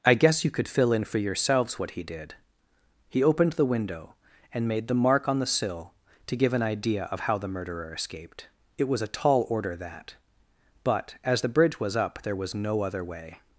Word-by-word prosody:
"I 125 0 +9
guess 160 +5 +5
you 160 - +2
could - - -3
fill 125 -4 +3
in 110 -1 +1
for 110 - -2
yourselves 120 +5 +1
what - - -5
he 90 - -8
did. 80 -2 -11 0.7
He 130 - +1
opened 160 +1 +5
the 155 -3 +3
window 105 - -4 0.4
and 115 -1 -2
made 110 0 -2
the 125 - 0
mark 130 +3 +4
on 135 0 +2
the 130 - 0
sill 100 -10 -1 0.3
to - - -3
give 130 0 +2
an 125 -2 +2
idea 105 -2 -2
of - - -7
how 110 - +1
the 100 0 -7
murderer 90 -3 -8
escaped. 80 - -8 0.3
It 140 - +1
was 130 -4 -1
a 110 - -3
tall 130 +2 +3
order, 110 -6 -2
that; 85 -2 -13 0.7
but - - -1
as 125 -3 +1
the 125 - 0
bridge 160 +4 +4
was 100 -3 -3
up - - -2
there 105 -2 -4
was 95 -1 -5
no 105 0 -2
other 95 -1 -4
way. 85 -1 -12
110 Hz, 210 wpm, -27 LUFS, 95-130 Hz, 0.7 s, I